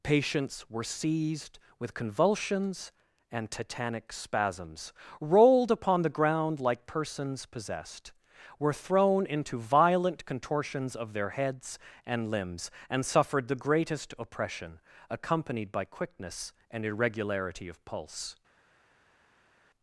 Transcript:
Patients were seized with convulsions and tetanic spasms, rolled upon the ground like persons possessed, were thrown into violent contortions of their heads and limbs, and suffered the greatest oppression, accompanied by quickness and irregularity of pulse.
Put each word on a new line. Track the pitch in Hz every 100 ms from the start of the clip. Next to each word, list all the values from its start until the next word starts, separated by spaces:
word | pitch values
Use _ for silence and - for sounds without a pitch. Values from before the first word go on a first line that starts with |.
Patients | - 147 139 151 135 - -
were | 110
seized | 113 - 156 160 156 156 - - _ _
with | 120
convulsions | - 117 101 180 214 - 196 196 180 - _ _ _ _
and | 120 110
tetanic | - 113 - 117 113 -
spasms, | - - 107 101 90 82 78 - - - -
rolled | 151 196 240 254 233
upon | 220 - 180
the | 165
ground | 139 151 160 156 151
like | 123 123 -
persons | 160 151 - 139 131 -
possessed, | 123 104 85 - - - - _ - - -
were | 147
thrown | 143 - 190 196 190 190
into | 151 143 123
violent | 113 143 170 180 180 156
contortions | - 131 - 147 143 139 131 113
of | 113
their | 107 101
heads | 135 135 131 - - - - -
and | 120 110
limbs, | 107 92 87 - - -
and | 131
suffered | 131 160 139 143 120
the | 135
greatest | 135 156 160 156 - -
oppression, | 117 - 104 - 85 82 _ - -
accompanied | 117 - 160 151 120 101
by | 104
quickness | 95 - 87 - 90 - - _ _
and | 113 107
irregularity | 104 117 107 104 98 92 - 90
of | -
pulse. | - 104 78 - - - _ _ _ _ _ _ _ _ _ _ _ _ _ _